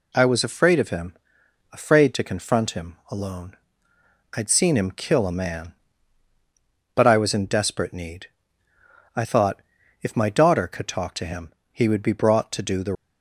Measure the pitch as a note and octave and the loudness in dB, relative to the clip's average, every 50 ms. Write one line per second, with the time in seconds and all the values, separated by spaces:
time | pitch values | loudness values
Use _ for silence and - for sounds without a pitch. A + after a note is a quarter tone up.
0 | _ _ - B2+ B2+ B2+ B2 A2+ - A#2 - - E3 F3 F3+ D3+ A#2 - - E2+ | _ _ 2 2 2 2 2 0 -2 -6 0 2 2 4 4 2 0 -2 -4 -8
1 | E2+ F2 - _ _ _ _ _ _ _ _ _ _ _ - - - - D#3+ D3+ | -8 -10 -14 _ _ _ _ _ _ _ _ _ _ _ -20 -20 2 4 6 6
2 | D3 C3+ - - - - G2+ F2+ - - B2+ A2+ A2 G#2 - F#2 E2 E2+ E2 _ | 6 6 2 -2 -6 -4 -6 -8 -2 0 0 0 0 -2 -6 -10 -12 -12 -16 _
3 | _ - - G2+ G2 G2 F#2 F2+ F2 F2+ - _ _ _ _ _ _ _ _ _ | _ -10 -8 -6 -6 -6 -8 -10 -12 -14 -18 _ _ _ _ _ _ _ _ _
4 | _ _ _ _ _ _ - A#2+ G#2+ - - - F#3 F3 D#3 A2 F#2+ F#2+ - - | _ _ _ _ _ _ -8 -8 -4 -2 0 2 2 2 2 2 0 -2 -6 -10
5 | - - E3+ C3 G2+ F2+ F2 F#2 F#2 F2 E2 E2 E2 E2+ _ _ _ _ _ _ | -2 0 0 2 2 0 -2 -4 -4 -4 -6 -8 -10 -14 _ _ _ _ _ _
6 | _ _ _ _ _ _ _ _ _ _ _ _ _ _ _ _ _ _ _ - | _ _ _ _ _ _ _ _ _ _ _ _ _ _ _ _ _ _ _ 4
7 | B2 A#2+ A2 A2 G#2+ G2+ - G#2+ G2 F#2+ - G#2+ G#2+ - - - F2+ - - F2+ | 6 6 6 6 4 0 -2 -2 -2 0 0 -2 -2 -2 -4 -4 -6 -6 -6 -10
8 | F2 E2 E2+ F#2+ - - _ _ _ _ _ _ _ _ _ _ _ _ _ _ | -10 -10 -12 -16 -18 -20 _ _ _ _ _ _ _ _ _ _ _ _ _ _
9 | _ _ _ A#2+ A2+ - - A#2+ G#2 G2 - _ _ _ _ _ _ _ _ _ | _ _ _ -6 -6 0 2 2 2 2 -2 _ _ _ _ _ _ _ _ _
10 | - - - B2 A2 G#2+ G#2 - D3+ E3+ E3 B2 F2+ - - - - - - - | -8 -4 -2 -2 -2 0 2 4 4 4 4 2 -2 -6 -10 -10 -10 -8 -6 -6
11 | F2 E2+ _ - F2+ E2 F2 F2 E2 D#2+ _ _ _ _ _ - B2 A2 G#2+ G2+ | -8 -6 _ -10 -8 -8 -8 -10 -12 -16 _ _ _ _ _ 0 2 2 2 0
12 | G#2 A#2 G#2 - - A2 G#2+ A2 - _ - - G2+ - G2 F#2 F#2 G2+ F#2+ _ | 0 -2 -2 2 4 4 4 2 0 _ -8 -8 -4 -4 -4 -4 -4 -6 -8 _
13 | _ _ _ _ | _ _ _ _